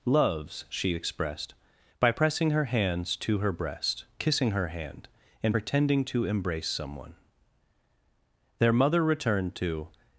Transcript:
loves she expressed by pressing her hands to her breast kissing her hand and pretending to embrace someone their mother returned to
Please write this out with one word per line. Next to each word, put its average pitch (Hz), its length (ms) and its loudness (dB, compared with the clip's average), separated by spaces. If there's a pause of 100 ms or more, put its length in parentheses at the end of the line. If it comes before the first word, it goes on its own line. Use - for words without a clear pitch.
loves 104 640 0
she 90 260 0
expressed - 580 -6 (460)
by 120 120 4
pressing 156 420 2
her 151 140 2
hands 95 520 0
to 107 220 0
her 101 120 0
breast - 540 -6 (120)
kissing 139 340 0
her 95 180 -2
hand 80 400 -10 (340)
and 110 140 2
pretending 139 500 2
to 120 220 -2
embrace 90 420 -2
someone 71 480 -8 (1400)
their 117 140 6
mother 147 320 4
returned 107 520 0
to 80 320 -4 (300)